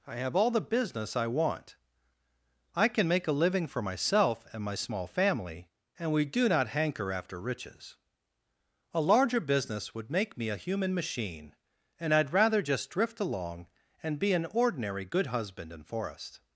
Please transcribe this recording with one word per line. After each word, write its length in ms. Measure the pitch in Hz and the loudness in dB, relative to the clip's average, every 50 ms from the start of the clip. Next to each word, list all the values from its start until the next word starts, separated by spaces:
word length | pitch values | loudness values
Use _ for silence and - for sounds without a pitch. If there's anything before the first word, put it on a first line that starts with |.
| _ | _
I 100 | - 120 | -8 -6
have 200 | 120 127 131 127 | -4 -4 0 2
all 160 | 180 214 240 | 4 2 4
the 100 | 226 220 | 2 0
business 540 | 147 - 220 247 247 - - 113 107 - - | 0 0 0 0 0 0 -2 -4 -4 -2 0
I 120 | 120 117 | 0 0
want. 480 | 117 120 147 165 139 87 - - - - _ _ _ _ _ _ _ _ _ _ _ _ _ _ _ _ _ _ _ _ | 0 0 0 0 0 0 -4 -8 -18 -20 _ _ _ _ _ _ _ _ _ _ _ _ _ _ _ _ _ _ _ _
I 120 | 170 202 | 2 2
can 200 | 233 - - 190 | 2 4 2 2
make 200 | 165 175 185 - | 4 2 2 2
a 40 | - | 0
living 360 | 143 143 160 185 185 185 170 | 2 4 2 2 2 0 -2
for 140 | 135 - 131 | -2 -2 -2
myself 640 | 104 95 92 - - - 196 214 196 127 113 - - - - | -2 -2 -2 -2 -2 2 4 4 4 4 2 -2 -8 -12 -8
and 100 | 110 104 | -6 -4
my 120 | 104 101 | -4 -4
small 320 | 98 - - 113 95 90 | -4 -6 -4 -4 -6 -6
family, 640 | 87 - 185 190 202 170 117 92 87 80 80 87 _ _ _ _ _ _ - | -4 -2 0 0 2 0 0 -4 -6 -8 -10 -14 _ _ _ _ _ _ -6
and 120 | 165 160 | -4 0
we 140 | 151 151 151 | 0 0 0
do 240 | 143 - 240 254 220 | 0 0 0 2 4
not 200 | 175 143 127 110 | 4 2 2 0
hanker 420 | - 147 156 156 - - 101 95 | 0 0 0 0 -2 -4 -4 -2
after 280 | 95 92 - - 95 87 | -2 -4 -6 -6 -10 -6
riches. 580 | 95 123 123 - - - - - - - - _ _ _ _ _ _ _ _ _ _ _ _ _ _ _ _ _ _ _ - | -6 -6 -6 -6 -10 -16 -16 -18 -20 -20 -20 _ _ _ _ _ _ _ _ _ _ _ _ _ _ _ _ _ _ _ -2
A 80 | 170 | 0
larger 380 | 151 160 208 247 269 240 254 240 | 4 6 6 6 6 4 2 -2
business 560 | 170 135 139 139 113 - 110 104 - - _ | 0 2 0 0 0 -2 -6 -6 -6 -8 _
would 140 | 113 110 113 | -10 -8 -2
make 280 | 143 185 214 214 - | -2 -2 -2 -2 -4
me 120 | - 117 110 | -4 -4 -2
a 80 | 104 | -4
human 360 | 95 - 175 190 196 190 185 185 | -4 -4 -4 -2 -2 0 0 -2
machine, 640 | 180 151 - - - 113 190 85 78 76 73 - _ _ _ _ _ _ _ _ _ | -2 -4 -4 -4 -4 -4 -4 -6 -10 -14 -16 -20 _ _ _ _ _ _ _ _ _
and 140 | 170 156 156 | 0 4 4
I'd 200 | 156 151 135 151 | 4 4 4 4
rather 280 | 190 214 226 220 208 | 4 4 4 4 0
just 280 | 165 139 139 120 - - | 2 0 0 -2 -2 -4
drift 300 | - 175 226 226 - - | 0 0 0 0 0 -4
along 500 | 208 160 117 95 90 85 85 85 87 _ _ _ _ _ _ _ - | -2 -2 0 -2 -2 -4 -6 -8 -12 _ _ _ _ _ _ _ -4
and 160 | 160 151 143 | -4 -2 0
be 140 | 202 208 185 | 2 2 2
an 120 | 170 165 | 2 0
ordinary 580 | 170 - 226 247 240 185 143 113 101 98 98 95 | 0 2 2 2 2 2 0 -4 -2 -2 -4 -4
good 220 | 92 - 180 190 | 0 0 0 0
husband 440 | 123 117 120 110 98 90 - 85 80 | 0 -2 -2 -2 -4 -8 -10 -10 -10
in 120 | 85 80 78 | -10 -12 -10
forrest. 580 | - 113 113 104 82 73 - - - - - _ _ _ | -6 -6 -4 -4 -4 -8 -10 -16 -16 -18 -20 _ _ _